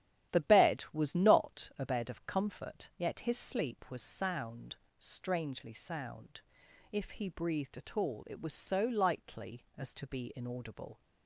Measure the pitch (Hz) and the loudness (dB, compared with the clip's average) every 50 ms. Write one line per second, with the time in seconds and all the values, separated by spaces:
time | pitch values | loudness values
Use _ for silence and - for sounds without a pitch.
0 | _ _ _ _ _ _ - 175 147 - 214 196 147 95 101 127 - - - 151 | _ _ _ _ _ _ 0 0 6 8 8 10 10 8 4 0 -6 -8 -2 0
1 | 156 139 - 175 190 214 190 - - - _ - - - - - - - 131 120 | 0 2 2 6 8 8 8 8 6 0 _ -10 -10 -10 -8 -8 -4 -2 -2 -2
2 | 117 127 120 - _ - - 190 208 208 - - - - - _ - - _ _ | -2 -4 -8 -10 _ -2 -2 0 0 0 -6 -8 -10 -10 -10 _ -16 -16 _ _
3 | 175 170 - - - 240 240 - - - - 240 165 123 - _ - - 127 123 | -4 -4 -4 -2 -2 2 4 4 4 4 2 2 -2 -2 -4 _ -12 -6 -4 -2
4 | - - - - 196 190 180 151 120 113 117 120 117 117 - _ _ _ _ _ | -2 0 0 0 0 -2 -2 -4 -6 -6 -8 -12 -12 -14 -14 _ _ _ _ _
5 | - - - - - 190 185 170 160 143 127 - - - 110 - - - 175 151 | -2 -2 -2 0 0 0 0 0 0 -4 -6 -8 -10 -10 -6 -4 -4 -4 -4 -6
6 | 131 117 117 113 113 - _ - _ _ _ _ - - - - - _ - 208 | -6 -8 -10 -12 -16 -18 _ -20 _ _ _ _ -20 -20 -20 -20 -16 _ -4 -4
7 | 196 - - - 208 185 - - 170 170 160 151 139 - - 123 - - - 214 | -4 -4 -8 -6 -6 -6 -4 -2 -2 0 0 0 -2 -4 -8 -14 -14 -6 -2 -2
8 | 196 147 113 107 - - - - - 160 - - - - 190 190 214 254 240 214 | -2 -2 -2 -6 -10 -12 -10 -6 -2 0 2 2 2 2 2 2 0 0 2 2
9 | 190 180 156 - _ - - 113 104 95 113 123 _ _ _ - 131 - - - | 2 2 2 0 _ -14 -12 -10 -10 -10 -10 -12 _ _ _ -4 -4 -4 -4 -4
10 | 139 - - 131 123 120 - 131 120 123 123 123 120 - 101 - - 117 110 _ | -6 -6 -6 -6 -6 -6 -8 -8 -6 -6 -6 -6 -8 -10 -10 -10 -12 -12 -14 _
11 | _ _ _ _ _ | _ _ _ _ _